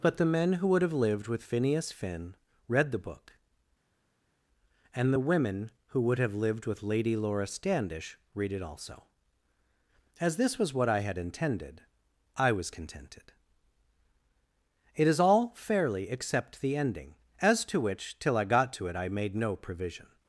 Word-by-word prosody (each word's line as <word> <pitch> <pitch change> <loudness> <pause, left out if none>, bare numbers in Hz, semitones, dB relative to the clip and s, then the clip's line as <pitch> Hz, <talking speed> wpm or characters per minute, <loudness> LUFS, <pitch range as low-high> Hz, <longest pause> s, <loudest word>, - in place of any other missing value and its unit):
But 170 - +3
the 170 - +4
men 165 +3 +3
who 185 +2 0
would 185 -1 +5
have 180 -3 +2
lived 105 -6 +1
with 115 -1 -4
Phineas 140 +7 0
Finn 90 -1 -9 0.3
read 140 +4 +3
the - - -4
book, - - -14 1.6
and 130 +2 +2
the 135 - +3
women 125 - 0 0.2
who 130 - -1
would 125 +2 +2
have 115 -5 +1
lived 110 +1 -2
with 105 -1 -4
Lady 115 +2 +1
Laura 105 -2 -2
Standish 100 - -3 0.2
read 100 -1 -2
it 100 -1 -4
also. 80 -5 -12 1.2
As 170 -1 +1
this 255 0 +1
was 195 -9 +1
what 125 -2 +1
I 105 -2 +3
had 100 -2 -4
intended, 90 - -5 0.5
I 130 -2 +5
was 90 -6 -2
contented. 80 -3 -16 1.6
It 155 0 +5
is 160 +2 +4
all 215 +6 +6
fairly 160 - 0
except 125 +2 -3
the 135 +1 0
ending, 105 - -3 0.3
as 225 +3 +6
to - - 0
which 100 -4 -4
till 145 -8 +2
I 105 - +2
got 125 +5 +4
to 100 -6 -6
it 90 0 -6
I 90 0 -3
made 100 +1 -3
no 110 -3 -1
provision. 90 -2 -9
115 Hz, 165 wpm, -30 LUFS, 100-155 Hz, 1.6 s, all